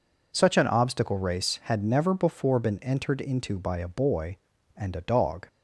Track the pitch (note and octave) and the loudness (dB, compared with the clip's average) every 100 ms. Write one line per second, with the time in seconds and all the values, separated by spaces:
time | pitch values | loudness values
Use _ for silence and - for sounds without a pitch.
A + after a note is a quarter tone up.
0 | _ _ _ - F#3 - C3 A2 B2+ - | _ _ _ 2 4 4 4 4 2 0
1 | A2+ G2 F#2 F2+ - - - A2 G#2 C3 | -2 0 -2 -2 -4 -6 -2 0 2 2
2 | F3 F#3+ E3 - C#3 B2+ A2+ G2+ B2 C3 | 2 2 0 0 0 2 0 -4 -4 -4
3 | - C3+ C#3 B2+ - G2 F#2 F2+ F2 - | -2 -4 -2 -4 -2 -4 -2 -4 -4 -2
4 | C#3 F2 D#2+ F#2+ _ _ _ - G2+ F2 | 0 0 -4 -10 _ _ _ -8 -6 -6
5 | - A#2+ D#2 E2+ - _ | 0 2 2 -4 -16 _